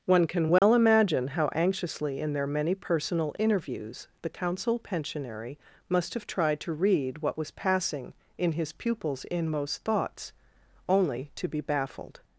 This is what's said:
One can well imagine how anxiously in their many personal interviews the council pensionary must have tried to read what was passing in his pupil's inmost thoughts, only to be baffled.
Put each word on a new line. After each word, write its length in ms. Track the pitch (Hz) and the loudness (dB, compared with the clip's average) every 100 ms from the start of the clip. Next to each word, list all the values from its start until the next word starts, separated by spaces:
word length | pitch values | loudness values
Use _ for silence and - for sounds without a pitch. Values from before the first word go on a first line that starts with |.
One 200 | - 180 | 4 4
can 240 | 165 175 160 | 4 0 4
well 260 | 175 202 | 6 6
imagine 540 | 240 226 220 202 143 127 | 6 6 6 4 2 0
how 220 | 151 151 | 0 0
anxiously 720 | - 175 196 170 - 151 139 | 2 0 0 -6 -4 -4 -2
in 100 | 151 | -2
their 160 | 143 139 | -2 -2
many 260 | 147 151 | 0 0
personal 600 | 190 - 165 - 170 151 - | -2 0 -2 0 -2 -2 0
interviews 720 | 220 202 - 110 110 - - _ | 2 2 -2 -6 -6 -10 -16 _
the 80 | 165 | -10
council 500 | - 175 185 - 233 | -4 -4 -2 -2 -2
pensionary 800 | - 170 143 151 131 110 117 147 - - _ | -2 -4 -4 -6 -6 -6 -8 -12 -18 -20 _
must 240 | 180 - | 0 0
have 120 | 233 - | -6 -6
tried 360 | - 156 151 | 0 0 0
to 100 | - | -4
read 460 | 151 202 175 131 143 | 0 2 4 0 -2
what 200 | 147 - | -2 -2
was 140 | 156 | -8
passing 600 | - 190 185 - 147 123 - _ - | -2 0 0 0 -6 -8 -14 _ -2
in 160 | 175 | 0
his 180 | 156 160 | 0 -4
pupil's 540 | - 233 226 156 131 - | -4 -4 -2 -2 -4 -4
inmost 580 | 175 165 151 143 - | -2 0 -2 -4 -4
thoughts, 480 | - 214 127 - - _ _ _ _ _ - | -2 0 -2 -6 -16 _ _ _ _ _ 2
only 440 | 196 175 120 147 - | 4 4 0 -8 -6
to 140 | 165 | -4
be 100 | 151 | -2
baffled. 600 | 147 147 135 - - - _ | 0 -2 -2 -8 -14 -16 _